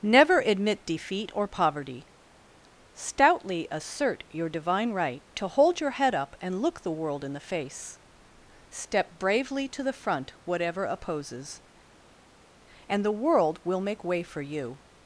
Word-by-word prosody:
Never 280 - +9
admit 210 -1 +1
defeat 190 +5 -4
or 205 0 0
poverty. 145 -7 -1 0.9
Stoutly 275 - +3
assert 245 - -2
your 165 +1 -4
divine 180 +8 0
right 160 -8 -2
to 195 - -3
hold 315 - +5
your 290 -3 -1
head 265 0 +2
up 140 - -3
and 185 +1 -4
look 340 +1 -1
the 180 - -4
world 155 -3 -4
in 140 0 -7
the 145 - -8
face; 150 -4 -7 0.7
step - - -2
bravely 265 +8 +1
to 280 - -7
the 270 0 -1
front 135 - -3
whatever 175 +2 -2
opposes, 145 -5 -7 1.3
and 205 +1 +1
the 210 - +3
world 210 - +3
will 185 +1 0
make 205 0 -4
way 175 -1 0
for 160 -3 -10
you. 140 -3 -7
185 Hz, 145 wpm, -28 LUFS, 155-230 Hz, 1.3 s, Never